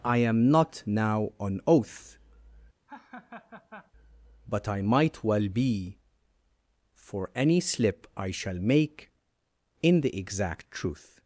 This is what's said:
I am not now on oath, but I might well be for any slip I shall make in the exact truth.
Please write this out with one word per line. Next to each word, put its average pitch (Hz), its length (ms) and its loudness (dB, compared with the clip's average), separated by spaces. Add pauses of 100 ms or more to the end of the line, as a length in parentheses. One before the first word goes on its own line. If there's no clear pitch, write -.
I 120 140 2
am 117 320 4
not 156 360 2
now 107 540 0
on 98 280 -4
oath, - 500 0 (2250)
but 104 200 -6
I 101 140 -4
might 131 400 0
well 104 260 0
be 101 500 -2 (960)
for - 420 -10
any 156 240 2
slip - 560 -2
I 95 160 -6
shall 90 260 -8
make 139 540 0 (720)
in 175 180 4
the 131 180 -2
exact 92 520 -6
truth. - 560 -8